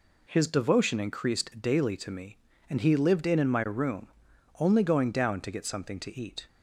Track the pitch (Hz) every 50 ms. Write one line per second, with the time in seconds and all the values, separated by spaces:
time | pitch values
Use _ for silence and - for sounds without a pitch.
0 | _ _ _ _ _ - - 165 151 156 - 147 113 131 185 247 - - - 107
1 | 104 101 - - - 127 113 - - - - 113 - 120 131 165 147 113 98 -
2 | - - 98 92 92 101 107 _ _ _ _ _ _ _ 156 117 107 156 156 139
3 | 143 165 190 165 151 170 170 156 143 131 123 117 110 107 104 117 147 139 107 95
4 | 101 - _ _ _ _ - _ _ _ _ - 151 185 214 226 208 160 165 143
5 | 131 120 107 131 127 117 101 92 - 104 95 101 - - - 101 92 - 101 92
6 | - - - 127 117 98 - - - _ _ _